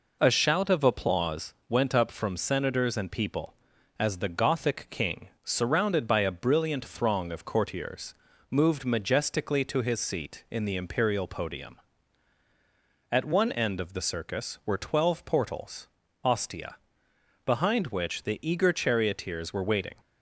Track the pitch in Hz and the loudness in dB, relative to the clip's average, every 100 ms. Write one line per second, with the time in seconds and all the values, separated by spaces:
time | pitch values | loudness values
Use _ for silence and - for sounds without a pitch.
0 | _ _ 135 - - 165 196 175 135 - | _ _ 4 6 2 2 2 4 4 4
1 | - 90 82 78 - _ _ 120 131 127 | 0 2 0 -2 -8 _ _ 2 4 4
2 | 113 - 104 90 - 135 139 127 123 110 | 2 0 -4 -2 -2 0 2 0 0 -2
3 | 95 - 104 85 80 _ _ _ _ - | -4 -4 -4 -4 -8 _ _ _ _ -2
4 | 107 90 98 87 113 160 151 - - - | -2 0 -4 2 2 2 0 -2 -12 -4
5 | 98 - - _ - - 120 160 208 175 | -4 -4 -14 _ -8 -2 2 2 2 0
6 | 113 107 98 87 123 156 160 143 - - | 2 2 2 0 2 2 0 -4 -8 -2
7 | 117 98 87 82 - 113 101 90 76 - | 0 0 -2 -6 -2 0 0 -4 -8 -10
8 | - - _ _ _ 135 160 151 127 117 | -14 -16 _ _ _ 2 4 2 0 0
9 | 101 131 - - - 143 131 135 120 117 | 2 2 2 -4 -2 -2 0 -2 0 -2
10 | - 90 71 - _ 113 104 92 90 - | -2 -6 -6 -14 _ -4 -2 -2 -2 0
11 | 110 101 92 - 85 73 67 - _ _ | 2 0 -2 -4 -6 -6 -12 -16 _ _
12 | _ _ _ _ _ _ _ _ _ _ | _ _ _ _ _ _ _ _ _ _
13 | _ 127 151 180 226 - 113 92 90 92 | _ 0 2 2 2 0 -2 -2 -4 -4
14 | - 85 - 85 - - - 98 - 151 | -4 -6 -6 -6 -8 -8 -4 -4 0 2
15 | 170 160 - 156 110 78 - - - _ | 2 0 0 0 0 -6 -10 -16 -18 _
16 | _ _ 131 120 - 85 - - _ _ | _ _ 0 2 -2 -8 -10 -14 _ _
17 | _ _ _ _ - 120 180 240 156 98 | _ _ _ _ 0 2 2 0 0 -2
18 | 87 - - 107 160 170 185 165 143 117 | -2 -4 -4 -4 -2 2 2 2 2 2
19 | 107 95 - 82 82 101 95 107 - - | 2 0 -6 -6 -4 -2 0 0 -2 -14
20 | _ _ | _ _